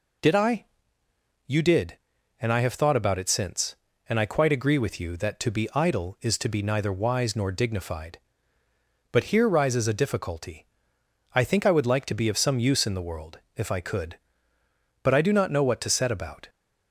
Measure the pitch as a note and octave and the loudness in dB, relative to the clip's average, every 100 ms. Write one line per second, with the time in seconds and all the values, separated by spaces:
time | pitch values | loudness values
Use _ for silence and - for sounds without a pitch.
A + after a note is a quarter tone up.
0 | _ _ D3 G3 A3 A3+ _ _ _ _ | _ _ 2 4 0 -2 _ _ _ _
1 | _ _ _ _ - C#3+ D#3+ D#3+ E2+ - | _ _ _ _ -2 0 4 2 0 -12
2 | _ _ _ _ A#2 A#2+ B2 - D3 C3 | _ _ _ _ 0 0 0 2 2 2
3 | G2+ F#2 F2+ - F2+ - - - _ _ | 0 -2 -2 -2 -4 -6 -8 -8 _ _
4 | _ A2+ G#2+ - D#3 C#3 C3+ D3 G#2+ - | _ -2 0 2 2 2 2 0 0 -4
5 | E2+ F2 G#2 - A#2+ A2 A2 C3+ E3+ A2+ | -8 -4 -6 -2 -4 -2 -2 0 0 0
6 | F2 - A#2 - A2+ G#2 G2+ G#2+ G2+ F#2+ | -6 -6 -4 -2 -2 -2 -2 -2 -2 -2
7 | A2+ B2+ A#2+ A2 G2 F#2+ A#2+ G#2+ - E2 | -2 0 -2 -2 -4 -2 -2 -2 -6 -10
8 | D#2+ - _ _ _ _ _ _ _ _ | -10 -18 _ _ _ _ _ _ _ _
9 | _ B2 - G#3 A#3 E3 C#3 B2 A2+ G#2+ | _ 0 2 2 4 2 2 0 -2 0
10 | C#3+ A#2+ - E2+ - - _ _ _ _ | -2 -2 -6 -10 -12 -16 _ _ _ _
11 | _ _ _ F3+ E3+ G3 G3+ D#3+ A#2+ C3 | _ _ _ 0 2 2 4 4 4 0
12 | - G#2+ A2 G2+ - C3 B2 C3+ A2+ F#2 | 0 -2 0 2 0 2 2 2 0 -4
13 | E2+ E2 D#2 - _ - A2 F#2+ - G#2 | -6 -10 -12 -20 _ -8 -4 -4 -4 -6
14 | E2 - _ _ _ _ _ _ _ _ | -6 -12 _ _ _ _ _ _ _ _
15 | C3 C3+ E3+ G#3 F#3+ C#3+ C3+ A2 G#2+ - | 2 4 4 2 2 2 2 0 -2 0
16 | B2+ G2+ D#2 D2 - _ _ _ _ | 0 -2 -6 -12 -20 _ _ _ _